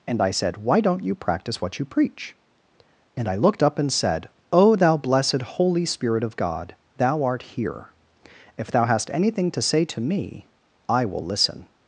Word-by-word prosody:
And 115 -4 -1
I 95 - +2
said, 90 -1 -2
"Why 120 - +3
don't 185 -4 0
you 95 - -2
practice 95 +7 -4
what - - -6
you 140 - -3
preach?" 295 - -2 0.8
And 120 -3 -4
I 95 - -2
looked 185 - +3
up 145 0 +3
and 145 -3 -1
said, 90 -10 0 0.2
"O 195 +6 +8
thou 165 -5 +5
blessed 135 0 +1
Holy 175 +6 0
Spirit 120 -7 -1
of 115 -1 -5
God, 85 -2 -5 0.2
thou 130 +4 +1
art 125 -1 -2
here, - - -7 0.7
if - - -8
thou 120 -1 +3
hast 110 -2 0
anything 185 -2 0
to 130 - -4
say 155 +8 +3
to 135 -8 -7
me, 165 +12 -5 0.4
I - - +2
will - - -6
listen." - - 0
130 Hz, 185 wpm, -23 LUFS, 115-175 Hz, 0.8 s, O